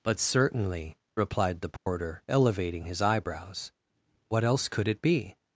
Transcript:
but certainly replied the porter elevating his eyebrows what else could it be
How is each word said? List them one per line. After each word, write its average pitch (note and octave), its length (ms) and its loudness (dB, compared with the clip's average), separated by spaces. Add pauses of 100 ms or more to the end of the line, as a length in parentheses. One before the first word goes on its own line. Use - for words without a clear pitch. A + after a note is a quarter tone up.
but A2 160 0
certainly F#2+ 760 0 (180)
replied F#2 460 0
the E2+ 80 -6
porter E2+ 580 -6
elevating F#2+ 580 2
his F2 180 -2
eyebrows F2+ 680 -2 (580)
what A2+ 140 2
else B2 240 2
could G#2 200 -2
it G#2 120 0
be C#3 360 0 (200)